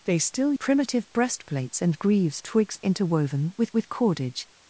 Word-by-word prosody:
They 185 -4 +2
still 265 - +1
primitive 265 -5 +1
breastplates 165 - -2
and 170 -3 +1
greaves 200 -7 +2
twigs 220 -3 0
interwoven 165 -4 0
with 230 -1 -1
with 225 -1 -1
cordage. 150 - -1
195 Hz, 140 wpm, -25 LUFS, 155-235 Hz, -, They